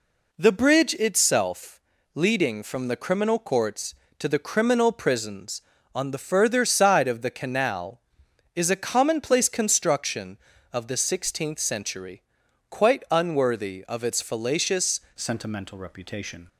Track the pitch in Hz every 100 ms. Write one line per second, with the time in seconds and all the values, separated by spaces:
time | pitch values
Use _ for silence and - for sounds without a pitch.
0 | _ _ _ - 190 185 269 311 311 -
1 | 220 - - 120 92 90 - - _ _
2 | _ 139 185 196 143 107 104 135 127 120
3 | - 190 214 226 - 127 110 - - -
4 | _ _ 147 147 - 214 233 240 233 226
5 | 151 123 107 98 107 - _ _ _ 123
6 | 139 135 - 185 226 247 240 - 202 180
7 | 131 120 123 - 135 131 131 95 90 -
8 | _ _ _ _ _ - 170 190 - 247
9 | 285 320 - 254 - - 214 - 175 143
10 | - 113 95 98 _ _ _ 123 117 127
11 | - 185 - - 156 151 - 110 101 95
12 | 92 95 _ _ _ _ _ - 214 269
13 | - 165 175 147 127 113 101 92 - 120
14 | 117 - - 117 117 160 - 185 175 -
15 | _ - - 117 110 107 95 98 92 -
16 | 92 104 98 87 87